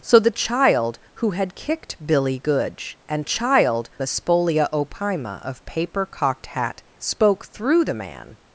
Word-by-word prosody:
So 230 - +9
the 230 +1 +3
child 230 - +2 0.2
who 225 -3 0
had 185 0 -3
kicked 310 - -6
Billy 135 -4 +2
Goodge 145 +1 -2
and 150 -1 -3
child 150 - +3
the 135 - -3
spolia 170 +1 +2
opima 145 - -4
of 130 -1 -9
paper 175 +4 -3
cocked - - -2
hat - - -5 0.2
spoke 205 -4 +2
through 310 +9 +2
the - - -1
man. - - -11
175 Hz, 150 wpm, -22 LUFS, 140-220 Hz, 0.2 s, So